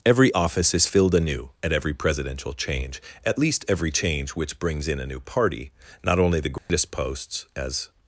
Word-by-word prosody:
Every 125 +2 +7
office 85 -1 +3
is 90 -1 +6
filled 95 -2 +4
anew 75 -7 -1
at - - -1
every - - 0
presidential 70 -1 -3
change, 65 0 -5 0.2
at - - +2
least 150 +1 +2
every 85 -5 0
change 70 -2 0
which - - -6
brings 75 -3 -3
in 70 -4 -2
a 65 - -7
new 65 -1 -9
party. 65 +1 -2 0.3
Not 90 0 +3
only 85 -2 +4
the 75 - -2
greatest - - -1
posts, - - -5
as 65 -2 -4
80 Hz, 185 wpm, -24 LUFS, 70-90 Hz, 0.3 s, Every